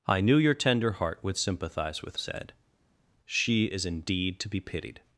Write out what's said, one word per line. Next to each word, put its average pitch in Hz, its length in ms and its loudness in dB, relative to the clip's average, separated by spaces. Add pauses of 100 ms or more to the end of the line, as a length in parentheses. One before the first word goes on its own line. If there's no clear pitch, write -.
"I 95 120 4
knew 117 200 6
your 151 160 4
tender 120 380 2
heart 85 280 -2
would 98 160 -4
sympathize 82 640 -4
with - 160 -12
said; - 380 -10 (720)
"she 110 400 2
is 92 180 -4
indeed 90 560 -2
to - 100 -10
be 98 120 -2
pitied." - 400 -10 (180)